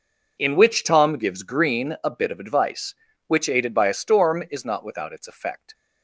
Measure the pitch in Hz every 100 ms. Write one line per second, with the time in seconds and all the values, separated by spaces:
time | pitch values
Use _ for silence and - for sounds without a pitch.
0 | _ _ _ - 139 147 226 - - 160
1 | 151 143 104 92 92 131 160 117 135 -
2 | 151 131 - 87 101 143 143 - - -
3 | _ _ _ 160 156 127 120 113 101 101
4 | - 214 165 165 175 139 120 101 107 -
5 | 78 - - - 87 - _ - _ _